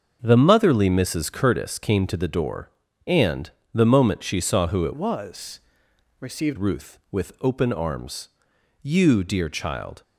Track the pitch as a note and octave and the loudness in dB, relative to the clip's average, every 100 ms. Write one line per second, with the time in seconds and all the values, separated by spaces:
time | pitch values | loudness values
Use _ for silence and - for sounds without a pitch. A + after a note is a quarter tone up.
0 | _ _ A2+ A#2 D3+ A3 G3+ A2+ G2 F#2 | _ _ 4 6 8 6 6 4 4 2
1 | F#2 E2+ D2+ - C3 E2 - - - G2+ | 0 -4 -6 -2 0 0 -4 -8 -2 0
2 | F#2+ F2 F2 E2+ C#2 G1+ - _ _ _ | 0 -4 -4 -4 -4 -8 -16 _ _ _
3 | - F3 F#2+ C2+ - _ _ A2 A2+ C3+ | -2 0 0 -2 -10 _ _ 0 4 6
4 | A#2+ - - F#2+ - G#2 E2+ F#2 D#2+ C#3+ | 4 0 -4 -4 -2 0 0 -2 -2 -4
5 | G#3+ D#3+ G2+ - - - _ _ _ _ | -8 -8 -10 -16 -18 -18 _ _ _ _
6 | _ _ B2+ - D3+ B2 G2+ D2 - - | _ _ -16 -6 -6 -2 -2 -4 -8 -20
7 | _ G2 F2 - C3 B2+ B2 F#2 E2 C2 | _ -6 -6 -4 -4 -2 -4 -2 -4 -6
8 | B1+ - - _ _ _ _ _ C#3 F3 | -10 -14 -16 _ _ _ _ _ -4 2
9 | F3 A2 F2+ G2 D#2+ - E2+ B1+ G1+ - | 4 4 0 -4 -4 -6 -8 -8 -10 -16
10 | _ | _